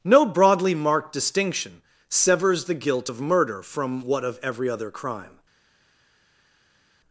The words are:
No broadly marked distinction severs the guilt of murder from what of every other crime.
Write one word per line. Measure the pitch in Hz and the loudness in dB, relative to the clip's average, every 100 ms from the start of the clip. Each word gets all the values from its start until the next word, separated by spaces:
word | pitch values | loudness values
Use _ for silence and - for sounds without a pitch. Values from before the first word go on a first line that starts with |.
No | 170 269 | 6 6
broadly | 262 170 190 190 190 | 6 4 6 6 2
marked | 160 151 151 - | 0 0 -2 -2
distinction | 143 - 190 196 - 98 85 _ _ _ | -6 -2 -2 -2 -6 -10 -16 _ _ _
severs | - 180 175 190 175 | 0 2 4 2 0
the | 143 | -2
guilt | 160 135 127 - | -4 -2 -2 -4
of | 117 | -8
murder | 143 180 127 98 | 0 0 0 -4
from | - 151 135 127 | -10 -6 -6 -6
what | 123 139 | -4 -4
of | 123 113 | -4 -6
every | 135 117 127 | -8 -4 -4
other | 110 110 | -4 -8
crime. | - 135 107 82 76 _ _ _ _ _ _ _ _ _ _ _ _ _ _ _ _ _ | -8 -10 -10 -14 -20 _ _ _ _ _ _ _ _ _ _ _ _ _ _ _ _ _